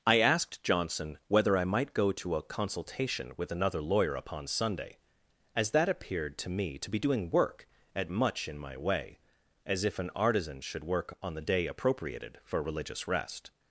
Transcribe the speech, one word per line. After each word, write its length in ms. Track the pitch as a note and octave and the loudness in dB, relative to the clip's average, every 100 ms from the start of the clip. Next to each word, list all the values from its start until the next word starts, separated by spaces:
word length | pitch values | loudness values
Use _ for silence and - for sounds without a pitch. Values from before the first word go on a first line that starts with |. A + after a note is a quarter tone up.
I 140 | - A2+ | 6 6
asked 440 | A2+ E3+ - - | 6 4 -2 -6
Johnson 560 | - F2+ E2+ - D#2 D2+ _ | 2 2 2 -4 -6 -8 _
whether 280 | G#2 G#2 | 4 6
I 80 | F#2+ | 4
might 300 | F#2 G#2+ D#3+ | 4 0 0
go 180 | - G2+ | 2 2
to 240 | F#2+ F2+ | 2 -2
a 60 | D#2+ | -2
consultation 920 | - - G2+ F2+ D#2+ - C3 - B1+ C#2 | -2 -4 -2 -4 -6 -4 -4 -4 -6 -6
with 140 | E2+ | -4
another 300 | F2 F#2+ E2 | 0 0 0
lawyer 340 | D2+ G2+ E2+ | 2 2 4
upon 320 | C2+ - D#2+ C#2+ | 0 -6 -8 -4
Sunday, 500 | - A2 F2 C#2 - _ _ _ _ _ | -2 -2 -2 -6 -14 _ _ _ _ _
as 160 | - G#2+ | -2 2
that 180 | D3+ F3+ | 4 2
appeared 500 | - - F2+ D2+ C#2+ | -2 -4 -4 -4 -6
to 100 | F2+ | -4
me 300 | F#2 F2+ C#2 | -2 -2 -4
to 100 | - | -4
be 80 | G#2 | 0
doing 320 | C#3+ B2+ F2 | 0 0 2
work 380 | F3 - - - _ _ | 2 2 -4 -20 _ _
at 140 | F#2+ F2 | -6 -2
much 380 | F#2+ B2+ - - | 0 0 0 -8
in 100 | D2 | -8
my 180 | C#2 | -10
way, 440 | B1+ E2 F2+ G1+ - _ _ _ _ | -4 0 0 -2 -16 _ _ _ _
as 200 | - G2 | -4 0
if 160 | G2+ - | 0 0
an 100 | F2+ | -6
artisan 440 | - A2 G#2+ D#2 C2+ | 0 2 2 -2 -10
should 240 | - D#2+ | -8 -8
work 320 | D#2 F2+ - - | -2 -2 -2 -8
on 140 | F#2 | -6
the 60 | D#2 | -4
day 260 | D2+ F#2 D#2+ | 0 0 0
appropriated 720 | - C3 C3+ D2+ A#1+ A1+ - | 0 0 0 -4 -8 -12 -16
for 200 | - E2+ | -4 -2
religious 440 | D2+ D#2 D2 - - | -2 -4 -6 -8 -2
rest. 440 | F2+ - - - _ _ | -2 -2 -12 -16 _ _